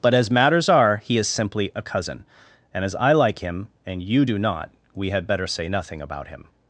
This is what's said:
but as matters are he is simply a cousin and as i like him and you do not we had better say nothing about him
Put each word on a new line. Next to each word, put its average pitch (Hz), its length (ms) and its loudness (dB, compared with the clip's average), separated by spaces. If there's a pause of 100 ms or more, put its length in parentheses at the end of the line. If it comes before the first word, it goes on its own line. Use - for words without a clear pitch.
but 120 120 4
as 123 180 2
matters 143 360 4
are 120 300 4
he 117 200 -2
is 107 100 0
simply 104 480 -4
a 110 60 -6
cousin 80 440 -8 (480)
and 95 100 -4
as 95 120 -4
i 123 180 2
like 131 280 2
him 90 280 -8 (180)
and 92 160 -8
you 113 220 2
do 110 140 0
not 85 320 -4 (240)
we 95 160 -4
had 95 160 -2
better 92 200 -2
say 85 220 -6
nothing 85 360 -6
about 71 260 -12
him 73 180 -20 (240)